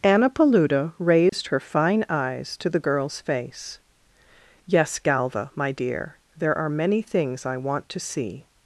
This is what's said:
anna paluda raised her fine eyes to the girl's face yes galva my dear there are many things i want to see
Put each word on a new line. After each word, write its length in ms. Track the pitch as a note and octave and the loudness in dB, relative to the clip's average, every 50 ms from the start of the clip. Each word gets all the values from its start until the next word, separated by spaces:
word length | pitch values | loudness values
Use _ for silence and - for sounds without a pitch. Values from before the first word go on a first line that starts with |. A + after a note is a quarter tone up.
| - | 4
anna 280 | G3 G3 G#3 B3 C4 | 4 4 6 4 2
paluda 640 | - - D#4+ D4 A#3+ G3 D#3 C#3+ C#3+ C#3 C#3+ D#3+ - | 4 4 4 6 6 6 4 4 2 0 0 -2 -6
raised 500 | - F3+ E3+ E3+ E3 E3+ F#3 - - - | -2 2 4 6 6 6 4 2 0 -6
her 120 | - - C3 | -2 -4 -4
fine 460 | - - - D3+ D#3 E3+ G#3 A3 - - | -4 0 0 2 2 2 2 0 0 -2
eyes 480 | E3 D3 C3 C3 B2+ B2+ - - - | -2 -2 -2 -2 -4 -6 -8 -12 -12
to 140 | - - F3+ | -6 -6 -2
the 80 | E3 E3 | -2 0
girl's 420 | - C#3+ C#3+ C#3+ C3+ C3+ - - | 0 0 0 0 -2 -4 -8 -8
face 560 | - - C#3+ B2 A#2+ B2+ - - - - - - _ _ _ _ _ _ _ _ _ _ _ _ _ _ _ _ _ | -4 -4 -4 -4 -4 -8 -14 -16 -16 -16 -18 -20 _ _ _ _ _ _ _ _ _ _ _ _ _ _ _ _ _
yes 320 | - F#3 E3 D#3 - - | 0 2 2 2 2 -4
galva 540 | - _ D3+ C#3 C3 B2+ C3 - G#2+ G#2 C3+ _ | -4 _ 0 0 0 0 -2 -4 -4 -6 -6 _
my 180 | D#3+ C#3+ C#3 | -6 -4 -4
dear 460 | C3+ - B2+ B2 B2 - - D#3 - _ _ _ _ | -4 -4 -4 -4 -4 -6 -8 -10 -14 _ _ _ _
there 220 | D#3+ E3 D#3 - | -4 -2 -2 0
are 120 | - D#3+ D3+ | 0 -2 -2
many 340 | D3+ D3+ D#3+ F#3+ G#3 A3 G#3+ | -2 -2 0 0 0 0 -2
things 420 | - - F#3 D#3 B2+ B2+ B2+ - | -2 -2 0 0 0 -4 -6 -6
i 120 | C3 C3 | -6 -6
want 300 | B2+ C3 C#3 C#3 D3 - _ | -4 -4 -4 -4 -4 -6 _
to 100 | - F#3 | -10 -10
see 480 | - - - D#3 A#2+ G2 F2+ C3+ - _ _ _ _ | -10 -6 -6 -6 -6 -6 -8 -12 -18 _ _ _ _